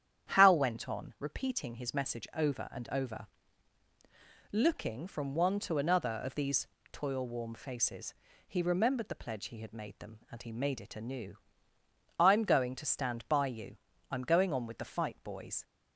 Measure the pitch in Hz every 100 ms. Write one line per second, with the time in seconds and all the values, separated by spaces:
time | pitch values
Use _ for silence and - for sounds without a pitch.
0 | _ _ - - 196 165 131 110 - 104
1 | - - 147 - 262 - 120 117 123 143
2 | 135 - - 156 151 139 104 - 117 135
3 | 127 117 - _ _ _ _ _ _ _
4 | _ - - - _ 208 285 - 143 110
5 | 175 - 139 143 180 202 - 151 147 180
6 | 120 110 127 - 139 143 - _ - -
7 | 143 135 127 120 117 113 - 123 - 98
8 | - - _ - _ 180 175 180 233 262
9 | 214 - - 107 - 110 110 113 104 -
10 | 101 107 _ 117 120 113 143 131 107 107
11 | 113 131 101 104 _ _ _ _ _ _
12 | _ - 175 214 208 147 127 127 - -
13 | 131 117 - 147 139 113 107 110 _ _
14 | _ 131 127 170 190 139 117 113 123 -
15 | 151 - - 95 104 - - _ _